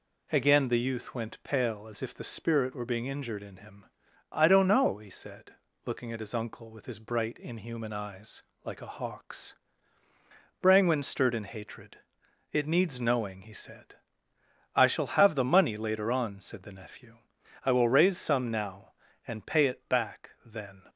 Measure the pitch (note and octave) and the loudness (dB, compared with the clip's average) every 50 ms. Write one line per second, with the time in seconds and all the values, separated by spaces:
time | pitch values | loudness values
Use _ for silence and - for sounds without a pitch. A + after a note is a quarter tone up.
0 | _ _ _ _ _ _ - D3 B2 C#3+ C#3+ D3 C#3 B2 A#2+ A#2+ A#2+ C3 C3 A#2+ | _ _ _ _ _ _ 0 2 6 6 6 6 6 4 2 2 2 0 -2 -2
1 | - - - B2+ A2+ A2 - - _ - C#3+ C3 B2+ A#2 G#2+ G#2 G#2+ A2 G#2+ - | -6 -6 -6 -6 -6 -6 -8 -16 _ -2 0 2 2 0 -2 -4 -10 -12 -8 -6
2 | C3+ A#2 - - - - - - _ E3 D#3+ D3 B2+ C3 - C3+ A#2+ A2+ B2 A#2 | -8 -8 -6 -6 -2 -2 -2 0 _ 2 2 2 2 0 -2 -6 -4 -4 -2 -2
3 | A#2+ C3+ C#3 D3 C3+ A#2 A2 G2+ G#2 G2+ F#2+ F#2 G#2 G2+ G2 G2+ - _ _ _ | -2 -4 -4 -4 -4 -4 -6 -6 -8 -12 -14 -14 -16 -16 -18 -18 -20 _ _ _
4 | _ _ _ _ _ _ - - D#3 E3+ F#3+ G3 F#3+ F#3 G3+ B3+ C4+ C#3 G2 G#2 | _ _ _ _ _ _ 2 2 4 6 6 6 6 6 4 4 4 2 0 -2
5 | G#2+ G2+ - - - G#2 G2 A2+ - - - _ _ _ _ _ _ B2+ A#2 - | -8 -10 -10 -10 -10 -10 -12 -14 -18 -20 -20 _ _ _ _ _ _ -6 -6 -4
6 | B2 A#2 A#2 G#2+ A2+ - - A#2 A2+ A2+ - - A#2 A2+ A2 A2 - - A2 G#2+ | -6 -8 -6 -6 -6 -4 -2 -2 -4 -4 -8 -12 -14 -14 -14 -12 -10 -10 -10 -10
7 | A2 - A#2+ A#2 A2+ A2+ - - G3 D#3 A#2+ A2 G2 A#2 A#2 A2+ A2+ G#2+ G#2+ G#2 | -6 -2 -2 -2 -2 -2 -6 -10 -10 -10 -10 -8 -8 -8 -8 -6 -6 -6 -6 -6
8 | G#2 G#2 F#2+ F#2+ G#2+ - - - _ _ _ _ _ - G2+ - B2 - - - | -6 -8 -10 -12 -12 -10 -12 -12 _ _ _ _ _ -8 -8 -8 -10 -12 -8 -6
9 | C3 A#2 A2 - - _ - - - - - _ _ _ _ _ _ _ _ _ | -6 -6 -6 -10 -12 _ -8 -6 -6 -8 -8 _ _ _ _ _ _ _ _ _
10 | _ _ _ _ _ _ - - _ _ _ _ - F#3 F#3+ G3 F#3+ F3 D#3+ C#3+ | _ _ _ _ _ _ -20 -20 _ _ _ _ 4 6 6 8 6 4 2 2
11 | C#3 - - - C3+ B2+ A#2+ A2 G#2 - - G#2+ G#2 - - - G2 - - - | 0 -2 0 2 2 2 2 -2 -6 -6 -10 -10 -10 -10 -12 -14 -14 -18 -20 -20
12 | _ _ _ _ _ _ _ _ _ _ - D3+ C#3 D3+ E3 F3+ F#3 D#3+ C3 B2 | _ _ _ _ _ _ _ _ _ _ -2 -2 0 2 2 2 2 0 -2 0
13 | A#2+ A#2 B2 A#2+ G#2+ G2 F#2+ F#2+ F#2+ A2 G#2 - - - A2+ A2+ - _ - _ | 2 2 2 2 0 -4 -8 -12 -16 -12 -12 -12 -10 -12 -14 -18 -20 _ -20 _
14 | _ _ _ _ _ _ _ _ _ _ _ _ _ _ _ - C3 B2+ - - | _ _ _ _ _ _ _ _ _ _ _ _ _ _ _ 4 6 6 4 -2
15 | D3 B2 - - G3+ G3 D#3 C#3 B2 B2+ D#3+ F#3+ F3+ B2 G#2 G#2 A2 A2 A2 G#2 | -2 0 4 6 6 6 6 2 2 4 4 4 4 4 -2 -2 -2 -2 -2 -2
16 | G#2+ A2+ B2 C3 A#2+ G#2+ G2+ G2 - - - - - G#2+ F#2+ F#2+ F#2 - - - | 0 0 0 0 0 -2 -6 -8 -8 -8 -10 -10 -12 -12 -14 -14 -16 -16 -18 -18
17 | - A#2 A2+ - _ _ _ _ _ - - - - C3+ B2+ B2+ A#2+ A#2 B2 C#3 | -18 -20 -20 -20 _ _ _ _ _ -20 -20 -4 0 2 4 4 4 6 6 6
18 | E3+ G3 F#3 - - - D3 C3 B2+ A#2 A2 A2 G#2 G2 F#2 G2 G#2 - _ _ | 6 4 2 -2 0 0 0 0 0 -2 -2 -2 -4 -4 -8 -12 -18 -20 _ _
19 | _ _ _ _ _ - A#2 A2 - - - D#3+ D3 C3 B2 - _ _ C3 B2 | _ _ _ _ _ -8 -8 -8 -8 -2 2 2 2 2 0 -4 _ _ 0 0
20 | A2+ G#2+ - - - - - _ _ A2+ G#2+ A2 G#2 G2 G2 F#2+ - - _ | 0 -4 -10 -18 -20 -20 -20 _ _ -10 -10 -10 -10 -10 -14 -18 -20 -20 _